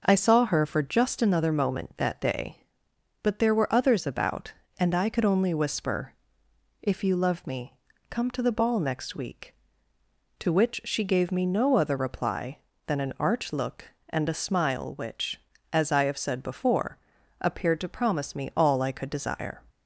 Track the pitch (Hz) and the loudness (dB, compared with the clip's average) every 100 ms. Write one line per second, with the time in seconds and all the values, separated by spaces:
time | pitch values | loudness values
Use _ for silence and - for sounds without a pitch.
0 | - 196 - 233 240 160 151 151 143 233 | 4 4 6 4 6 2 2 0 0 0
1 | 247 - 214 170 160 151 131 131 - - | 0 2 2 2 2 2 0 -2 -8 -4
2 | 123 - 135 - - - _ _ _ _ | -4 0 -2 -2 -6 -12 _ _ _ _
3 | _ _ 214 202 220 220 214 233 262 214 | _ _ -4 0 2 2 2 2 4 2
4 | - 131 - - - - _ - 180 175 | 0 -2 -2 -4 -10 -20 _ -2 0 2
5 | 208 240 208 190 190 160 147 - 131 95 | 0 2 2 2 2 0 -2 -2 -4 -4
6 | 131 _ _ _ _ _ _ _ - 190 | -6 _ _ _ _ _ _ _ -4 -2
7 | 190 180 180 175 - 131 123 _ _ _ | 0 0 0 -2 -6 -8 -8 _ _ _
8 | _ - 247 254 240 220 233 233 143 127 | _ -4 -4 0 0 2 0 2 0 -4
9 | - - 120 - - _ _ _ _ _ | -8 -8 -10 -10 -20 _ _ _ _ _
10 | _ _ _ _ - 165 240 - - - | _ _ _ _ 0 2 2 0 -6 -4
11 | 196 185 175 180 180 190 269 240 151 135 | 0 0 0 0 0 0 2 2 2 0
12 | 131 - 117 95 123 139 _ _ - 143 | -2 -2 -4 -4 -8 -12 _ _ -4 -2
13 | 135 - 156 240 - 147 127 - - _ | -2 0 0 0 -2 -4 -4 -8 -20 _
14 | - 160 156 156 - 180 151 131 98 139 | -6 -2 -2 -4 -2 0 0 -2 -6 -8
15 | 117 - - - _ _ _ 160 151 143 | -10 -8 -8 -8 _ _ _ 0 2 2
16 | 139 143 - 127 - - 262 185 - - | 2 0 -4 -4 -6 -2 2 2 -2 -10
17 | _ _ _ _ 175 - 170 165 180 - | _ _ _ _ -4 0 0 0 -2 -2
18 | 240 165 - - 135 - 156 135 131 - | 0 0 -4 -6 -4 2 4 4 0 -4
19 | 135 143 - - - - - _ | -6 -4 -4 -6 -8 -10 -18 _